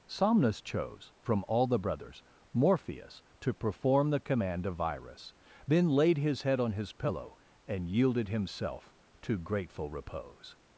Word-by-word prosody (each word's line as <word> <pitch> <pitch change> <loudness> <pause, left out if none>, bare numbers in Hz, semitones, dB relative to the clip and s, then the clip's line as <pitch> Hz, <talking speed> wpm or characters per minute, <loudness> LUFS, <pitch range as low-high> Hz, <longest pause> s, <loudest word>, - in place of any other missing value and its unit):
Somnus 195 - +3
chose, - - -7
from 105 -5 0
all 120 +3 +3
the 120 -2 +2
brothers, - - -6 0.3
Morpheus, - - +1 0.2
to - - -1
perform 140 +2 +2
the 145 -1 +2
command 95 - -1
of 90 -4 -4
Iris; 80 -5 -6 0.3
then 170 +4 +5
laid 155 +4 +5
his 145 -2 0
head 135 -1 +2
on 120 -2 +1
his 105 -2 -6
pillow - - -5 0.3
and 90 -3 -4
yielded 120 +1 +2
himself 100 -4 -5 0.3
to - - -2
grateful 90 -4 -5
repose. 70 -2 -12
115 Hz, 145 wpm, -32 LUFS, 95-140 Hz, 0.3 s, then